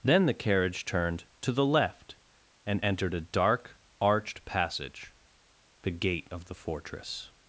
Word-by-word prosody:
Then 190 +1 +7
the 160 - +4
carriage 95 -3 +1
turned 85 -2 -1 0.2
to 130 - 0
the 140 +2 +3
left 150 +2 +2 0.5
and 100 -1 0
entered 95 -3 +1
a 85 - -1
dark 80 +2 +1 0.2
arched 105 +2 +2
passage, - - -3 0.7
the 95 - -1
gate 85 -1 -1
of 90 0 -10
the - - -11
fortress. - - -8
95 Hz, 145 wpm, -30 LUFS, 90-110 Hz, 0.7 s, Then